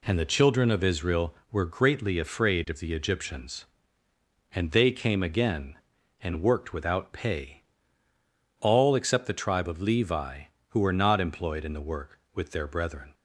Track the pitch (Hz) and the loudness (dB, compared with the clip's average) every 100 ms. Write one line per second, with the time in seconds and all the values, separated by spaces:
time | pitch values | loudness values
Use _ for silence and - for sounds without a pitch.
0 | - 90 78 - 139 123 120 101 95 82 | 0 0 0 4 4 6 2 2 2 0
1 | 87 85 82 - _ 104 85 - 131 143 | 0 0 -2 -8 _ -4 -4 2 2 2
2 | 101 87 78 - 110 90 82 78 82 80 | -2 -2 -4 0 0 2 -2 -6 -4 -4
3 | - 90 - 69 62 - - _ _ _ | -2 -4 -4 -12 -12 -16 -18 _ _ _
4 | _ _ _ _ _ 95 82 113 123 123 | _ _ _ _ _ -4 2 4 4 2
5 | 117 101 87 85 120 78 69 - _ _ | -2 0 0 0 -2 -2 -8 -16 _ _
6 | _ _ 90 80 98 120 - 82 82 92 | _ _ -8 -2 0 0 -2 -6 -2 -2
7 | - - 117 80 67 - _ _ _ _ | -4 -8 -4 -4 -8 -18 _ _ _ _
8 | _ _ _ _ _ _ 107 117 139 131 | _ _ _ _ _ _ 4 6 6 2
9 | - 127 - 98 - 92 87 80 101 117 | 2 0 0 -4 0 0 -2 -2 0 0
10 | 95 80 67 69 - _ _ 113 98 92 | 0 -2 -4 -12 -18 _ _ 0 2 4
11 | 101 104 85 - 85 78 78 76 76 78 | 4 4 0 -2 -4 -4 -6 -8 -6 -8
12 | 69 - _ - 85 82 73 85 85 71 | -8 -20 _ -8 -4 -4 -4 -2 -4 -6
13 | - _ | -16 _